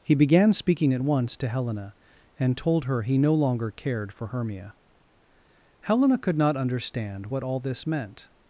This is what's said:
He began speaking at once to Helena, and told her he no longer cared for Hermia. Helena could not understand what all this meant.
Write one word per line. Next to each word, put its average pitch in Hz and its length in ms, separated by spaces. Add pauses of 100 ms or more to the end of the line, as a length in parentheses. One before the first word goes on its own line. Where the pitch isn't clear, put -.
He 151 120
began 165 380
speaking 156 400
at 127 100
once 135 360
to 127 100
Helena, 110 460 (440)
and 127 180
told 165 300
her 127 160
he 131 160
no 147 160
longer 123 360
cared 107 420
for 113 160
Hermia. 107 480 (1080)
Helena 254 360
could 165 200
not 151 180
understand 117 720
what 127 180
all 131 160
this 131 260
meant. 139 420 (220)